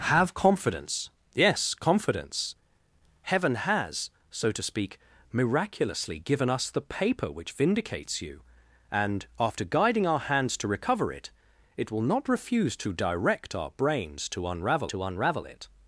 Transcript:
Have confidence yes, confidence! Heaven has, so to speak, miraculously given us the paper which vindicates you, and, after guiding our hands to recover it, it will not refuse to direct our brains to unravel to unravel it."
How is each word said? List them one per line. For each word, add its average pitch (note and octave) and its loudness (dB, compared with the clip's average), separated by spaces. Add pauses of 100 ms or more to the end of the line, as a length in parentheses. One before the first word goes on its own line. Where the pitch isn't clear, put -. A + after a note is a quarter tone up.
Have F3 4
confidence - 2 (240)
yes, - 4
confidence! A2 0 (680)
Heaven F3+ 2
has, A#2 -2 (220)
so A2+ 0
to G2 -4
speak, - -4 (340)
miraculously A#2+ 0
given C3+ 0
us B2+ -2
the C#3 -2
paper F#3+ -2
which D#2+ -10
vindicates - 0
you, - -10 (500)
and, G#2 0 (120)
after A2+ 0
guiding G3+ 2
our D#3+ 2
hands C3+ 0
to - -2
recover C#3 0
it, - -14 (480)
it A2 -4
will A2 -2
not F#3 2
refuse A#3 0
to G2+ -4
direct F#2 0
our D#2+ -4
brains G#2 -2
to F2+ -4
unravel F2+ -2
to F#2+ -4
unravel G2 -2
it." - -18 (200)